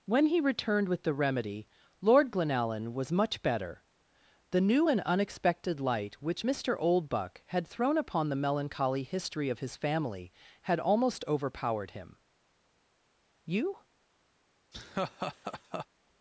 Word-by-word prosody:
When 260 +9 +5
he 340 +2 +3
returned 210 -8 +1
with 180 -2 -1
the 160 - +1
remedy, 120 -7 -1 0.3
Lord 250 +6 +7
Glenallan 120 - -1
was 130 +3 -4
much 205 +6 +1
better. - - -2 0.7
The 185 - +3
new 260 - +5
and 245 - +4
unexpected 175 -3 0
light 115 -3 -2
which 170 +8 -3
Mister 255 0 0
Oldbuck 170 -2 0
had 180 -2 -2
thrown 260 - +1
upon 165 - 0
the 140 - -1
melancholy 140 -1 -1
history 150 -3 -3
of 120 -3 -3
his 130 -3 -6
family 125 - -3 0.3
had 175 -3 +1
almost 215 +7 +2
overpowered 130 - -2
him. - - -15 1.3
"You 235 - -1
165 Hz, 120 wpm, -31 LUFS, 135-210 Hz, 1.3 s, Lord